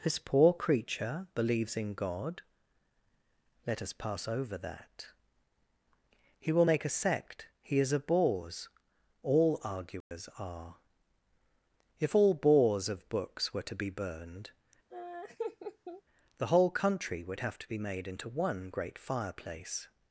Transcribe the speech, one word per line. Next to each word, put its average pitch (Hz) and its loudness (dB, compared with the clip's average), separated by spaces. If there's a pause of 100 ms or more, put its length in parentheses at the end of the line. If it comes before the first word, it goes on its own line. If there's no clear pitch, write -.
This - 0
poor 151 6
creature 147 -2
believes 113 0
in 107 -4
God, 101 -4 (1300)
let 113 -4
us - -8
pass - -8
over 113 -4
that; - -12 (1300)
he 160 -2
will 170 8
make 160 4
a 143 -2
sect. - -2 (140)
He 139 2
is 135 2
a 143 0
bores; 123 0 (540)
all 156 4
arguers 92 -8
are. 87 -10 (1200)
If 151 -2
all 202 6
bores 120 6
of 95 -6
books - -4
were 98 -2
to - -8
be 98 -4
burned, 90 -8 (1900)
the 113 -4
whole 180 4
country 185 -2
would 92 -8
have 117 -6
to - -14
be 110 -6
made 98 -6
into 92 -10
one 117 -6
great 92 -6
fireplace. 95 -8 (240)